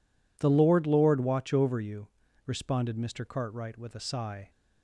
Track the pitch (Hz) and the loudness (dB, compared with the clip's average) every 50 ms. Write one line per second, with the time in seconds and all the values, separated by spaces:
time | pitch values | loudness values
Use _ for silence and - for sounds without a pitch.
0 | _ _ _ _ _ _ _ _ - 147 143 147 156 160 175 175 151 151 147 147 | _ _ _ _ _ _ _ _ 2 4 6 6 6 6 6 4 4 2 4 4
1 | 151 156 151 131 123 127 131 131 127 - 143 135 139 131 123 117 107 104 104 104 | 6 4 4 2 0 -2 -2 -4 -2 0 2 2 2 2 0 -4 -6 -8 -10 -12
2 | 104 _ _ _ _ _ _ _ _ - 123 - - - 139 127 120 120 113 113 | -14 _ _ _ _ _ _ _ _ -8 -8 -8 -4 -4 -2 -2 -2 -2 -2 -4
3 | 117 117 - - 117 _ - 139 120 110 104 117 113 113 113 110 117 113 - 110 | -6 -6 -6 -10 -12 _ -6 -8 -6 -6 -8 -10 -12 -12 -12 -14 -16 -14 -14 -12
4 | - - - 127 113 107 101 98 98 _ _ _ _ _ _ _ | -10 -8 -6 -6 -6 -8 -8 -12 -14 _ _ _ _ _ _ _